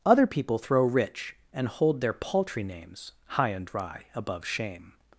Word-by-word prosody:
Other 245 +5 +9
people 125 - -1
throw 130 +3 +3
rich, 125 0 0 0.2
and 130 -1 -2
hold 155 +4 +2
their 115 -3 +1
paltry 190 - -1
names 90 0 -11
high - - +2
and 95 -2 -6
dry - - -7
above - - -6
shame." 90 -6 -5
120 Hz, 160 wpm, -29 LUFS, 95-140 Hz, 0.2 s, Other